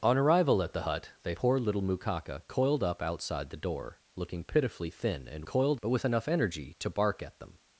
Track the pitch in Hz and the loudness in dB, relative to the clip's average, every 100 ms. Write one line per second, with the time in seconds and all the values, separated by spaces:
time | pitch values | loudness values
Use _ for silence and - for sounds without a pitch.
0 | 110 131 139 175 147 107 87 85 80 76 | 4 4 6 6 6 4 2 -2 -2 -2
1 | - - 87 85 123 135 110 101 95 92 | -6 -8 -6 0 2 4 2 0 0 0
2 | 110 87 - 69 - - 131 147 92 87 | 0 -4 -4 -10 -4 0 2 2 0 0
3 | 82 85 - 76 69 78 90 73 58 - | -4 -4 -4 -4 -6 -6 -4 -4 -6 -12
4 | _ - 90 87 80 151 143 - 87 - | _ -8 -6 -6 0 2 2 -4 -6 -2
5 | 113 80 65 78 78 127 139 143 117 127 | -2 -2 -6 -10 -2 0 2 0 0 0
6 | 131 117 143 170 107 80 71 - 104 101 | 2 0 0 0 0 -2 -10 -6 -4 0
7 | 104 - - _ - 85 _ | 0 0 -10 _ -18 -18 _